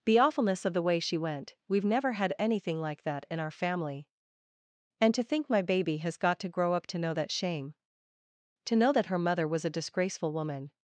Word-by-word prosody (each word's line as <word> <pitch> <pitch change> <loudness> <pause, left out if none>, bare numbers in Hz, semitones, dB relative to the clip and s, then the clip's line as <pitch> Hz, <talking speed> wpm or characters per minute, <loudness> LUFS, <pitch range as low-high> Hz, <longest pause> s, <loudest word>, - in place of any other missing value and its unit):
The 220 +1 +7
awfulness 250 - +4
of 190 - +1
the 180 - +1
way 170 0 +2
she 170 +1 -1
went! 155 -4 -5
We've 200 +1 +1
never 255 +5 +2
had 195 -3 0
anything 205 -7 0
like 155 -2 -6
that 145 -2 -4
in 165 - -4
our 155 -1 -4
family. 155 -4 -4 0.9
And 225 0 +6
to 250 - +1
think 300 +4 -2
my 215 -5 +4
baby 185 -4 +1
has 165 +1 -5
got 175 0 +2
to 190 - -5
grow 175 0 +1
up 175 -1 -1
to 185 - -5
know 165 -1 -1
that 155 -2 -2
shame! 155 -6 -3 0.9
To 230 - +1
know 235 +4 +6
that 230 -7 +3
her 185 -1 -1
mother 175 -2 +1
was 160 0 -2
a 170 - 0
disgraceful 165 0 -2
woman! 145 -3 -5
175 Hz, 215 wpm, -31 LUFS, 160-200 Hz, 0.9 s, The